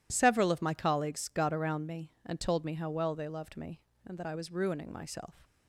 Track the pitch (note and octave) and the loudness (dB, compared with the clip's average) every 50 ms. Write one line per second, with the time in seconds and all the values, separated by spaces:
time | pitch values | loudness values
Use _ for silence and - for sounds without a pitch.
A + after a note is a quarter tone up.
0 | _ _ - - - B3 A3 A3+ G3+ F3 E3+ - E3 D#3+ D#3+ - - E3 D3+ D3 | _ _ 2 6 6 6 8 8 4 4 4 2 2 -2 -2 2 2 2 4 4
1 | D3+ D3+ D3 - - - _ - D#3 D3+ D#3 D#3+ D#3+ D#3 D#3 D3+ D3+ D#3+ E3 E3 | 0 -2 -4 -6 -8 -4 _ 2 2 2 2 0 0 0 0 -2 -4 -6 -6 -8
2 | D#3+ - _ _ _ - E3+ D#3+ - - E3+ E3 D#3 D#3 D3+ D#3 E3 D#3 D3+ D#3+ | -10 -12 _ _ _ -6 -6 -2 0 2 2 2 0 -2 -4 -2 -4 -2 0 0
3 | E3 D#3+ D#3 D#3+ D3+ D3+ D#3+ D#3+ D#3 - - D#3+ D#3 E3 E3 - _ _ _ _ | 0 0 0 -2 -4 -6 -6 -8 -8 -10 -10 -10 -10 -10 -10 -14 _ _ _ _
4 | _ - F#3 E3+ E3+ D#3+ D#3 E3 E3 E3 E3+ F3 F#3+ F#3+ E3+ D3 - - - F2+ | _ -12 -10 -8 -6 -6 -6 -6 -8 -6 -2 0 0 0 0 -2 -6 -8 -10 -10
5 | - - - - - - - - - _ _ _ _ | -10 -8 -8 -10 -10 -12 -16 -20 -20 _ _ _ _